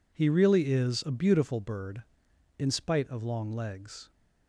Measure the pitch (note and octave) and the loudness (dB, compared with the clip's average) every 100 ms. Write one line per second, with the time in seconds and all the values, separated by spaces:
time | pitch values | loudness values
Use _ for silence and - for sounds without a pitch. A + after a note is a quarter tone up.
0 | _ - D3+ D#3+ G3 F#3+ C#3 C3 B2 A#2+ | _ 0 2 6 6 4 2 0 0 -2
1 | D#3 A#2+ F#3 F3 C3+ A#2 G2+ G#2 F#2+ G2+ | -4 0 4 4 2 -4 -6 -8 -8 -12
2 | - _ _ _ _ - C#3 - - D#3+ | -16 _ _ _ _ -6 -4 -4 -2 -2
3 | B2+ B2 A#2 A#2 G#2+ A2+ A2 F#2+ G2+ - | -2 -6 -4 -4 -4 -6 -8 -10 -16 -18
4 | - _ _ _ | -20 _ _ _